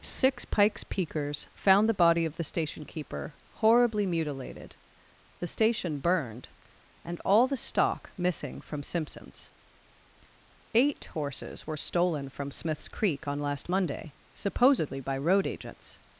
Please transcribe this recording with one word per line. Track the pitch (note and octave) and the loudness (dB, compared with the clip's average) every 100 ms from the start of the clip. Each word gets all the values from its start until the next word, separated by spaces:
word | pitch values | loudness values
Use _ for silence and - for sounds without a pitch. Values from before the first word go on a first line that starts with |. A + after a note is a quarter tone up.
Six | - - C4 - | 0 4 2 2
Pike's | - - G#3 - | -2 2 2 2
Peakers | - - E3+ D3+ C#3+ D3 - | -4 -4 -2 -2 -4 -4 -8
found | - G3 F#3+ G#3+ | -2 4 4 4
the | |
body | G3+ E3+ E3+ | 4 4 4
of | D#3+ - | 0 -2
the | |
station | D#3+ - D#3 - | -4 -2 -4 -6
keeper | D3+ D#3+ - C#3+ C#3+ - _ - | -10 -10 -8 -8 -8 -12 _ 0
horribly | A3 A#3+ A#3+ G#3+ G3 | 4 6 4 2 0
mutilated, | E3+ D3+ C3+ B2 - - - _ _ _ _ _ _ | 0 0 -4 -8 -10 -12 -16 _ _ _ _ _ _
the | |
station | F3 - A3 A3+ F3 D3 | -6 0 0 2 -4 -2
burned, | E3+ F3+ B2 A2 - - - _ _ _ | 2 2 0 -8 -14 -20 -20 _ _ _
and | - F3 | -10 -4
all | - G#3 B3+ | 4 4 4
the | C4 | 2
stock | - - C3+ - - - | 0 2 2 0 -10 -2
missing | F3+ - C3+ C3+ | 0 0 -6 -8
from | - D3 | -8 -8
Simpson's. | - E3+ D#3 - - - - _ _ _ _ _ _ _ - _ _ _ _ | -2 -2 -2 -8 -12 -14 -16 _ _ _ _ _ _ _ -20 _ _ _ _
Eight | A3+ C#4+ - - | 2 2 -2 -6
horses | D#3+ C#3+ - - C#2+ - | -4 -4 -4 -8 -8 -6
were | |
stolen | D3+ - F3 F3+ D3+ C3+ | -4 -2 2 2 0 -6
from | - C#3+ | -6 -4
Smith's | - E3 D3+ - | -2 -2 -4 -6
Creek | - G#3 C#3+ - | -2 -2 0 -4
on | C#3+ | -2
last | C#3+ C#3 - | -2 -4 -2
Monday, | F#3 F#3 - - - _ | 0 0 -4 -10 -16 _
supposedly | - G3 - B3+ C4 - C#3 | -6 -4 4 4 4 0 -4
by | C3+ C3+ | -4 -2
road | D3 G3 D3 | 2 2 2
agents. | F2+ A#2+ - - - _ | -4 -8 -10 -12 -14 _